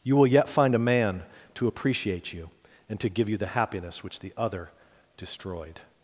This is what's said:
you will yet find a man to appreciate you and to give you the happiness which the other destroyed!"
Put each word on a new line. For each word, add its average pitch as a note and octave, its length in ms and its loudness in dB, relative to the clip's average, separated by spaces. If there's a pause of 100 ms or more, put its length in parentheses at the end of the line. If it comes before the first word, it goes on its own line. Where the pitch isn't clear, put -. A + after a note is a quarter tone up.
you C3+ 120 2
will C#3+ 120 8
yet C3 220 6
find C3+ 260 4
a A2+ 40 4
man A2+ 440 2 (320)
to B2 120 0
appreciate G#2+ 680 -2
you E2 160 -14 (380)
and G#2 120 -8
to A2 100 -2
give G#2 200 0
you G#2+ 80 -2
the G2 100 -4
happiness F#2 560 -4
which - 160 -14
the G2 180 -16
other G2+ 340 -6 (460)
destroyed!" E2+ 640 -12 (220)